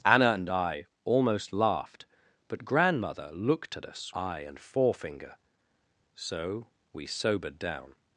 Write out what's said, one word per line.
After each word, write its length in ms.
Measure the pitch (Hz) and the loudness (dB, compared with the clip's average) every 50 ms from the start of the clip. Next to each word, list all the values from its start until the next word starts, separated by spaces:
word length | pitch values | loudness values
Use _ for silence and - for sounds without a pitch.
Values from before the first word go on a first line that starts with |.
| - | 8
Anna 300 | 98 117 127 127 120 110 | 8 8 8 8 6 4
and 160 | 92 92 87 | 2 -2 -2
I 360 | 92 92 90 85 78 73 - _ _ _ _ | 0 0 0 -2 -4 -6 -10 _ _ _ _
almost 480 | 113 117 131 131 120 107 101 - - - | 2 2 4 4 2 0 0 -4 -6 -2
laughed 520 | 98 113 110 92 73 65 - - - - _ _ _ _ _ _ _ _ | 2 2 2 2 0 -4 -8 -16 -20 -20 _ _ _ _ _ _ _ _
but 180 | _ - 87 - | _ -12 -10 -4
Grandmother 640 | - 131 151 175 185 175 123 98 82 - - 71 73 80 | 0 2 4 4 4 2 0 -2 -4 -6 -10 -12 -12 -8
looked 440 | 85 104 127 160 160 - - - | -2 0 0 0 0 -2 -12 -12
at 80 | - - | -12 -12
us 280 | 76 - - - - - | -14 -14 -14 -14 -8 -8
eye 280 | 92 92 92 85 76 | -6 -6 -6 -6 -8
and 180 | 73 71 71 - | -10 -12 -14 -16
forefinger 720 | - - - 135 131 120 101 - - 80 71 69 - - - _ _ _ _ _ _ _ _ _ _ _ _ _ _ _ _ | -20 -6 0 2 2 2 2 0 -8 -10 -10 -12 -16 -18 -18 _ _ _ _ _ _ _ _ _ _ _ _ _ _ _ _
so 540 | - - - 95 82 82 90 101 117 117 _ _ _ _ _ - | -14 -10 -8 -6 -4 -4 -4 -6 -8 -10 _ _ _ _ _ -12
we 120 | 78 73 | -12 -10
sobered 520 | - - - - 113 104 92 82 78 69 | -10 -8 -2 0 0 0 0 -2 -8 -8
down. 400 | 80 - 87 80 67 65 67 69 _ _ _ _ | -6 -6 -6 -6 -6 -10 -16 -20 _ _ _ _